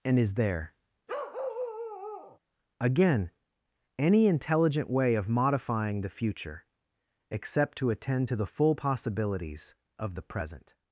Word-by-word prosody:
And 130 -1 +4
is 110 -5 +3
there, 90 -7 -1 2.1
again, 125 - +4 0.7
any 205 +10 +6
intelligent 155 -3 +2
way 130 -2 +3
of 105 -2 -1
modifying 115 -4 +1
the 100 0 -5
future 95 -7 -6 0.6
except 145 +7 0
to 130 -4 +1
attend 130 +4 -1
to 125 - -1
the 105 -2 -1
full 155 +9 +2
possibilities 105 - -3 0.2
of 105 -5 -6
the - - -9
present? - - -9
120 Hz, 115 wpm, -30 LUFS, 105-140 Hz, 2.1 s, any